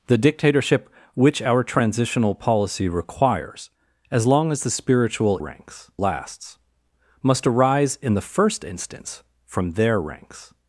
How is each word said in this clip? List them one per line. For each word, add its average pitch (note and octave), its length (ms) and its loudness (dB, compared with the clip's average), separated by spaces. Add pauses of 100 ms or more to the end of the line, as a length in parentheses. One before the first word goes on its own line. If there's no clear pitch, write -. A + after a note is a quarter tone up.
The B2 100 4
dictatorship C#3+ 720 2 (240)
which C#3 280 2
our B2 220 0
transitional A#2 720 0
policy G#2 520 -2
requires F2 800 -2 (400)
as A#2 180 0
long D3+ 240 2
as D3 120 -6
the B2+ 60 -4
spiritual A2+ 680 0
ranks - 580 -14
lasts - 640 -6 (640)
must C3 240 0
arise C3 500 2
in A#2 180 -2
the G2+ 80 0
first - 420 0
instance - 580 -14 (240)
from F2+ 260 -2
their A2 280 2
ranks. - 540 -12 (160)